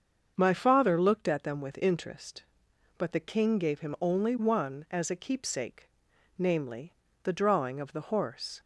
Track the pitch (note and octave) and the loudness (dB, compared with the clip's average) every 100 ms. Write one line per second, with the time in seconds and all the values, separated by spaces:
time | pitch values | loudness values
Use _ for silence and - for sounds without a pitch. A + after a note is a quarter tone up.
0 | _ _ _ - F#3 F3 B3+ C4 A#3+ E3+ | _ _ _ 2 2 4 4 6 6 4
1 | F#3 A3 - D3 D#3 D3 C#3 - F#3+ E3+ | 4 2 0 -2 -2 -6 -8 0 0 0
2 | - - - - _ _ _ _ _ _ | -4 -14 -16 -18 _ _ _ _ _ _
3 | E3+ E3 - A3 A3 A3 E3 D3 D3+ D3 | -4 -4 -2 0 2 2 0 -2 -6 -2
4 | F3 F#3 A3 B3 A3 A3 C#3 C#3 D3+ F3+ | 0 0 0 0 2 0 -2 -8 -6 -4
5 | E3 F3+ - C4 - - A#2 - _ _ | -4 -6 -4 -6 -4 -6 -6 -10 _ _
6 | _ _ _ - F#3 E3 C3 A2+ E3 _ | _ _ _ -2 0 0 -2 -10 -14 _
7 | _ _ - F3 G3+ F#3+ B2+ C#3 C#3 D#3 | _ _ -6 0 2 2 0 -6 -8 -8
8 | - G#3+ C3+ - - - | -2 -2 -2 -6 -14 -14